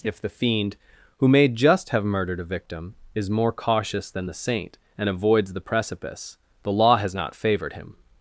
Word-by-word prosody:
If - - -5
the - - -5
fiend, 110 -5 -1 0.4
who 135 - +4
may 140 +2 +8
just 145 +9 +4
have 110 -4 0
murdered 95 -3 -2
a 90 - -7
victim, 85 +1 -9 0.2
is 105 -2 -4
more 115 +2 +1
cautious 110 -4 -2
than 90 -1 -7
the 90 - -9
saint - - -5 0.2
and 105 0 -1
avoids 100 0 +2
the 95 - -6
precipice, 110 +4 -5 0.3
the 100 - -2
law 115 +4 +6
has 100 -3 -4
not 95 - -5
favored 110 -2 -1
him. - - -16
105 Hz, 190 wpm, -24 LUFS, 95-115 Hz, 0.4 s, may